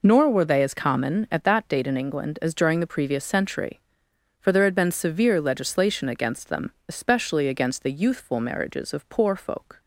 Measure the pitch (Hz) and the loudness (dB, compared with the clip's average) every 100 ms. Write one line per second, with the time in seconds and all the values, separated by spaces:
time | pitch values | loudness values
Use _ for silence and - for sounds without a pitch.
0 | 196 240 302 208 156 139 135 - 147 131 | 8 6 6 2 2 2 2 0 0 0
1 | 131 190 214 165 - 220 - 139 131 131 | 0 -2 -2 0 2 0 0 -2 -2 -4
2 | 139 143 - 151 160 156 160 165 170 - | -4 -6 -6 -4 -6 0 2 2 -2 -4
3 | 139 143 - 196 190 - - - _ _ | -2 -4 0 -2 0 -4 -8 -10 _ _
4 | _ _ _ _ 196 190 196 185 175 - | _ _ _ _ 2 4 4 2 0 0
5 | 175 160 240 185 147 131 131 - 202 - | -4 2 2 2 0 -2 -2 0 0 0
6 | 135 120 117 - - 76 - _ - - | -6 -2 -4 -4 -6 -6 -6 _ -16 -6
7 | - 240 - 156 139 131 127 - 135 139 | 0 0 0 0 0 0 -2 -2 -6 -2
8 | 226 247 - 117 120 - - 69 - 147 | -2 -2 -4 -4 -4 -4 -6 -6 -8 -10
9 | _ - 214 196 - - _ - | _ 0 0 0 -6 -8 _ -20